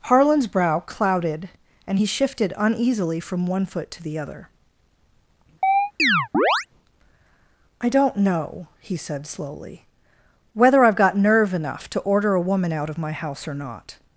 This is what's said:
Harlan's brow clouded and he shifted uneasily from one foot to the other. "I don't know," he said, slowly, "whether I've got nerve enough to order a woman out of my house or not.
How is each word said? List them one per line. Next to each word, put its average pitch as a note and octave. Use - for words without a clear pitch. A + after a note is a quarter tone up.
Harlan's C#4
brow F3
clouded F3
and F#3+
he G#3
shifted A3+
uneasily G#3+
from F3+
one F#3+
foot -
to -
the D#3
other. -
"I A#3+
don't C4+
know," F3+
he -
said, D3+
slowly, D#3
"whether B3+
I've G#3+
got F#3+
nerve G#3
enough D#3
to A3
order G3+
a F3+
woman F3+
out D3+
of D#3
my D#3
house D3
or C#3+
not. C3